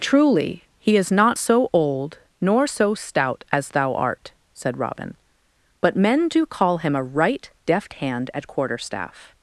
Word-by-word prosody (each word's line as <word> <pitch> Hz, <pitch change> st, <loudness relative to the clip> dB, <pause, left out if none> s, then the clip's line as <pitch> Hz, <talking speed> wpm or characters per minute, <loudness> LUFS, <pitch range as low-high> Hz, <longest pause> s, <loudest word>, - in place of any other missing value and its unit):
"Truly, 275 Hz, -10 st, +3 dB
he 215 Hz, -1 st, +3 dB
is 190 Hz, -3 st, +1 dB
not 210 Hz, +5 st, +5 dB
so 240 Hz, +2 st, +3 dB
old 145 Hz, -3 st, 0 dB, 0.2 s
nor 225 Hz, +10 st, +3 dB
so 215 Hz, -7 st, +1 dB
stout 135 Hz, -, -2 dB
as 140 Hz, -1 st, 0 dB
thou 135 Hz, -2 st, 0 dB
art," -, -, -3 dB, 0.2 s
said -, -, -5 dB
Robin. -, -, -7 dB, 0.6 s
"But -, -, +2 dB
men 240 Hz, -, +3 dB
do 325 Hz, 0 st, +2 dB
call 180 Hz, -, 0 dB
him 155 Hz, -4 st, -1 dB
a 135 Hz, -, -1 dB
right 140 Hz, +2 st, -1 dB, 0.2 s
deft 170 Hz, +5 st, 0 dB
hand 130 Hz, -2 st, -5 dB
at 145 Hz, -1 st, -8 dB
quarterstaff." 125 Hz, -5 st, -6 dB
175 Hz, 160 wpm, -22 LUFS, 140-220 Hz, 0.6 s, not